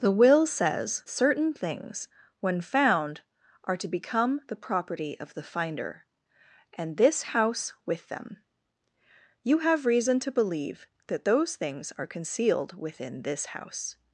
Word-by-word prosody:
The 200 Hz, -5 st, +5 dB
will 265 Hz, +10 st, +8 dB
says -, -, 0 dB
certain 300 Hz, +4 st, +3 dB
things, -, -, -6 dB, 0.3 s
when 185 Hz, -2 st, 0 dB
found, 170 Hz, -, +3 dB, 0.4 s
are 185 Hz, -, -1 dB
to 195 Hz, -, -5 dB
become 230 Hz, +10 st, 0 dB
the 220 Hz, -, -6 dB
property 175 Hz, -7 st, -4 dB
of 150 Hz, -, -12 dB
the 155 Hz, -, -9 dB
finder, 165 Hz, 0 st, -5 dB, 0.7 s
and 160 Hz, -2 st, -7 dB
this 300 Hz, +2 st, +4 dB
house 225 Hz, 0 st, +2 dB
with -, -, -4 dB
them. -, -, -11 dB, 1.0 s
You 290 Hz, +6 st, +4 dB
have 320 Hz, -4 st, +2 dB
reason 240 Hz, +2 st, +4 dB
to 275 Hz, +1 st, -4 dB
believe 185 Hz, -, -1 dB, 0.2 s
that -, -, -5 dB
those 335 Hz, +2 st, +3 dB
things 140 Hz, -2 st, -6 dB
are -, -, -6 dB
concealed 185 Hz, +2 st, -1 dB
within 130 Hz, -5 st, -9 dB
this 145 Hz, +2 st, -3 dB
house. -, -, -7 dB
205 Hz, 140 wpm, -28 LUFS, 160-265 Hz, 1.0 s, will